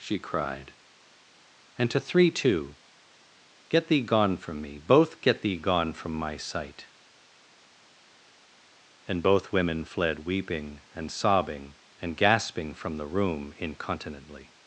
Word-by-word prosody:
she - - -3
cried, 70 0 -5 1.0
"and 120 -1 +1
to 140 - +2
three 180 +3 +5
too! 70 - 0 0.9
Get 165 0 +3
thee 155 -4 +4
gone 105 -6 +3
from 80 -3 -10
me, 75 -1 -11
both 155 - +5
get 125 -3 +3
thee 100 -4 -1
gone 85 -1 +1
from 80 0 -9
my 80 -2 -5
sight!" - - -8 2.2
And 90 -3 -2
both 95 +3 +3
women 85 -4 0
fled 75 - -2
weeping, 80 -5 -5
and - - -8
sobbing, 70 0 0 0.2
and 85 -2 -6
gasping 100 -7 +2
from 80 -1 -7
the 75 -1 -7
room 80 -5 -3
incontinently. 75 -3 -9
85 Hz, 125 wpm, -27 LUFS, 75-100 Hz, 2.2 s, three